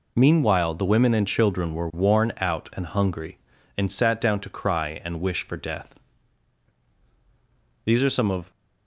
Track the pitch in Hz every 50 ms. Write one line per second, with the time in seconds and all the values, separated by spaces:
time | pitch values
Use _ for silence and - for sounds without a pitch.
0 | _ _ _ 117 127 143 160 165 139 110 95 90 85 82 82 87 98 92 104 113
1 | 123 120 117 110 104 98 - - 113 104 90 92 87 82 78 82 85 82 80 85
2 | 92 101 107 107 110 113 - - 95 90 85 82 - - - - 90 80 - 101
3 | 101 98 85 80 80 80 - _ _ _ _ _ _ _ _ - 98 95 - -
4 | 123 113 113 113 - 113 104 101 - 101 - - - 104 87 82 78 76 80 80
5 | - 87 87 80 87 95 87 - - - 90 80 - 82 78 - - - - _
6 | _ _ _ _ _ _ _ _ _ _ _ _ _ _ _ _ _ _ _ _
7 | _ _ _ _ _ _ _ _ _ _ _ _ _ _ _ _ _ 110 113 120
8 | 135 135 - - 117 101 95 90 87 - _ _ _ _ _ _ _